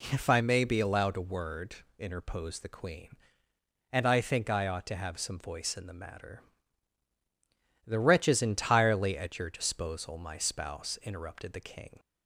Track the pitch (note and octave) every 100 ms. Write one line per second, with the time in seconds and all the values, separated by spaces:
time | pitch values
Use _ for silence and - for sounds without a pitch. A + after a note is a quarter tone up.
0 | - C#3 - B2 A#2 B2 B2 A2+ G2+ G2+
1 | G2 F#2+ F2+ F#2 D#2+ D#2 F2+ - - -
2 | G2 F2+ - F#2 E2 - - - F#2 D#2+
3 | - - _ _ _ _ _ _ _ C3
4 | B2 B2 - B2+ A2 G#2 G2 F2+ - F#2+
5 | F#2 E2+ - F2+ - E2 - - F2+ E2+
6 | F#2 - - - _ _ _ _ _ _
7 | _ _ _ _ _ _ _ _ - A2
8 | B2+ F3 - B2+ A2+ G2+ - A#2 A2+ G2+
9 | G2 D#2 F2 - F2 - - - D#2+ D#2+
10 | - E2 E2 D#2 - - D2+ D2 - -
11 | - F#2+ D#2+ - F#2+ F2+ - - - -
12 | _ _